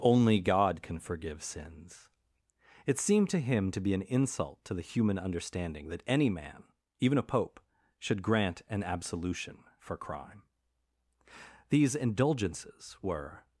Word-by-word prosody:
Only 120 -3 +7
God 95 -2 +3
can 85 -2 -8
forgive 80 -2 -8
sins. 80 +3 -12 0.8
It 140 - +3
seemed 205 -2 +5
to 185 - +2
him 120 -9 +1
to 100 - -4
be 100 0 +1
an 95 - 0
insult 130 +5 -1
to - - -6
the 90 - -4
human 105 +1 +1
understanding 85 -4 -6
that 85 - -8
any 135 +3 +5
man, 85 - -6 0.4
even 130 +2 +4
a - - -1
pope, - - -1 0.4
should 100 -4 -2
grant 105 -4 +2
an 100 -2 -3
absolution 90 -1 -5 0.2
for - - -8
crime. - - -11 1.3
These 145 -2 +5
indulgences 125 - -1
were - - -6
100 Hz, 140 wpm, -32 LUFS, 85-125 Hz, 1.3 s, Only